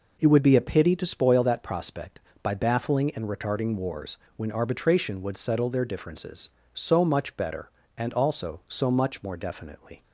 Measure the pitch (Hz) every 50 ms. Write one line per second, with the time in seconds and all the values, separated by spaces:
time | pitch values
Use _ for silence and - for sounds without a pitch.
0 | _ _ _ _ 160 151 151 147 135 143 135 120 120 - - 156 156 180 185 -
1 | 185 175 - _ 131 127 123 123 123 123 120 - - - 98 87 - - _ 87
2 | - 92 _ - _ _ _ _ _ 104 101 98 117 117 120 127 - - 143 135
3 | 139 147 - 123 110 104 101 - - 104 104 104 113 113 110 95 92 90 78 76
4 | - - - _ _ _ _ - 110 110 107 110 120 117 123 - - 160 175 180
5 | - - 98 95 92 98 98 - - - 113 113 120 123 123 127 123 113 98 87
6 | - 87 78 - - 80 - - - - _ _ _ _ _ - - - 160 170
7 | 180 165 143 143 - - _ - 95 80 78 78 78 _ _ _ _ _ _ -
8 | 117 117 - 120 131 151 147 - - 82 76 - _ _ - - 139 127 127 127
9 | 135 131 - - - 98 92 82 98 90 85 - - 73 76 _ _ - - -
10 | _ _